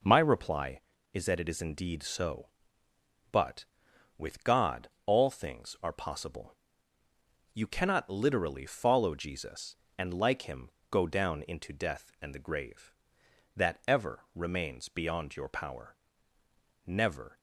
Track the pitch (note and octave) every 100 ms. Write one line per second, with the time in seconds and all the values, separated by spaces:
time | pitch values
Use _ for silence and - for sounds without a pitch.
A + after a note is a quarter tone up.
0 | F#2+ B2+ D#3 A#2+ - D2 C2+ C2+ _ _
1 | _ G2 F2 F2 E2+ D#2+ E2 D2+ F2+ E2
2 | - - F2 - - _ _ _ _ _
3 | _ _ _ G#2+ C2+ - - _ _ _
4 | _ - D2 - - B2+ F#2 A#1+ - _
5 | - G#2+ C3 - D#2 A#1+ - - E2 -
6 | - D2+ - - - _ _ _ _ _
7 | _ _ _ _ _ A2 A2 - F#3 F#3+
8 | - G2 C3+ B2+ D#2+ C2+ C2+ - A#2+ B2+
9 | G2 C#2+ D2+ C2+ G#1 - - - _ -
10 | F#2 F2 A2+ C3+ - C2+ B1 _ _ G2+
11 | F2 F#2+ F#2+ D2+ - E2 - C#2+ E2+ -
12 | - _ D2 C#2 C#2 D2+ B1 - - _
13 | _ _ _ _ _ - F2 - - C3+
14 | F2+ G#1 _ E2+ E2+ F2+ D#2 B1 - -
15 | E2 E2 D2+ - C2+ - D2 B1 A#1 _
16 | _ _ _ _ _ _ _ _ - F#2+
17 | A2 C#2 A1 -